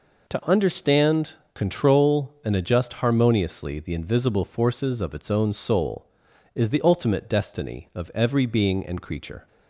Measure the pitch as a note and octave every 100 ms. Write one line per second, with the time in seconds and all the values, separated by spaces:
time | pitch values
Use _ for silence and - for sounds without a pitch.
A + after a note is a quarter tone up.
0 | _ _ _ C3+ - G3+ G3 - - C#3+
1 | D3+ D#3+ D3+ - _ - G2 - C#3+ C#3
2 | C#3+ D3 C3+ _ A2 G2 F2 B2 C3 -
3 | A#2+ A#2 A#2+ A2+ E2 - D2+ D2 D#2 E2
4 | E2 A#2+ B2+ G2+ F2 - A#2 - C#3 A#2+
5 | F2 - - G#2 G#2+ G#2 - G#2 C#2+ -
6 | _ _ _ _ _ - A2+ C#3+ E3 F3
7 | A2+ F#2+ - G#2 - - C2+ A#1+ - -
8 | E2+ - A#2 C#3 B2+ A2 G2 F#2+ F2+ F2
9 | - D2+ - - _ _